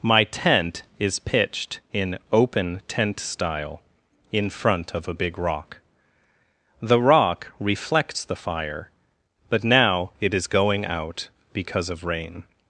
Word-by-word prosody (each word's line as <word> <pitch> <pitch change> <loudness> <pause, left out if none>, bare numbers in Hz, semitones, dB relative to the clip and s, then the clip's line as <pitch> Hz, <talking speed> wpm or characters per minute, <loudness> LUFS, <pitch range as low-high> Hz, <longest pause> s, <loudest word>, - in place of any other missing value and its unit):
My 110 -1 +7
tent 85 -4 +2 0.2
is 100 -2 0
pitched - - -1
in 95 -2 -3
open 100 -5 +2
tent 105 -4 -1
style 75 -4 -5 0.5
in 105 -2 0
front 95 -6 0
of 85 +1 -6
a 85 - -4
big 90 0 -3
rock. 85 -4 -4 1.0
The 120 +1 +5
rock 130 - +5
reflects 100 -1 0
the - - -5
fire, 80 -3 -6 0.6
but - - 0
now 110 -7 +5
it 100 0 +1
is 90 -2 0
going 100 +1 +2
out 80 -2 -6 0.2
because 90 0 -3
of 90 -1 -8
rain. 85 0 -6
95 Hz, 130 wpm, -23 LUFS, 85-105 Hz, 1.0 s, My